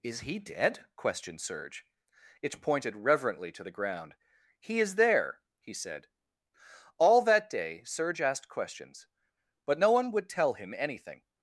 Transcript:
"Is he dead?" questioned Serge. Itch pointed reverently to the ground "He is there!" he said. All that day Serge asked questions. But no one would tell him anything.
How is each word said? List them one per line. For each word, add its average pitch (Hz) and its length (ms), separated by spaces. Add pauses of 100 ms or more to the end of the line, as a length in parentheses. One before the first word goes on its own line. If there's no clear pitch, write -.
"Is 117 180
he 156 180
dead?" - 460 (120)
questioned 90 440
Serge. 76 440 (560)
Itch - 200
pointed 127 340
reverently 107 580
to - 100
the 98 80
ground 87 440 (460)
"He 226 180
is 202 160
there!" 202 460 (200)
he 104 120
said. 80 340 (920)
All 214 240
that 214 260
day 82 360
Serge 165 360
asked 135 280
questions. - 580 (580)
But 143 140
no 208 120
one 247 200
would 202 180
tell 147 260
him 98 180
anything. 113 500 (200)